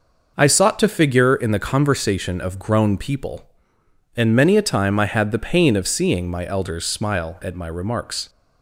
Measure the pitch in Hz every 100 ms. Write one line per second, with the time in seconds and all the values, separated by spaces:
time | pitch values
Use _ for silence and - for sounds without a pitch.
0 | _ _ _ - 147 - 196 - 214 -
1 | 151 127 127 139 113 104 - 135 143 131
2 | - 95 - 90 92 95 - 110 107 95
3 | - 135 - - - _ _ _ _ _
4 | _ - 113 117 156 208 208 110 98 101
5 | 101 113 104 110 - 175 165 101 90 -
6 | 180 95 90 87 87 95 95 85 - -
7 | 104 98 82 82 98 90 82 85 95 117
8 | - - - _ _ _